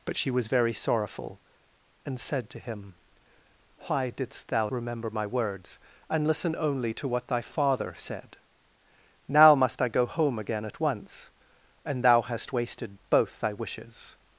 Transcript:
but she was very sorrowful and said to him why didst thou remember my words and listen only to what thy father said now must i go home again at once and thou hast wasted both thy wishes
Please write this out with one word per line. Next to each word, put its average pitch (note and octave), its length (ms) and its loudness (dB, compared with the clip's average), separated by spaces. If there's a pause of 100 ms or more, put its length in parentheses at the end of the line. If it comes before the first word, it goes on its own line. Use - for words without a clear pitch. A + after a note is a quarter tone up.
but - 120 -4
she - 140 -2
was B2 160 0
very A#2 260 2
sorrowful A2 640 -4 (640)
and C3 140 -6
said B2+ 320 -4
to A#2 80 -12
him G2+ 360 -10 (920)
why C3 220 -2
didst - 400 -8
thou A2 220 0
remember A#2 380 -4
my G#2+ 180 -2
words G#2 520 -4 (300)
and D3+ 180 0
listen D#3+ 280 0
only C#3 400 -2
to - 120 -6
what B2 200 -2
thy B2 140 0
father A#2+ 560 -2
said - 400 -10 (920)
now D3+ 280 10
must B2+ 260 2
i B2 80 2
go B2 160 4
home C3+ 340 0
again G#2+ 260 -4
at G#2+ 140 -10
once A#2 500 -4 (560)
and C3 180 -2
thou A#2+ 180 8
hast A#2 340 -6
wasted A#2 440 -4 (120)
both B2+ 320 2
thy A2 120 0
wishes A2+ 600 -10 (240)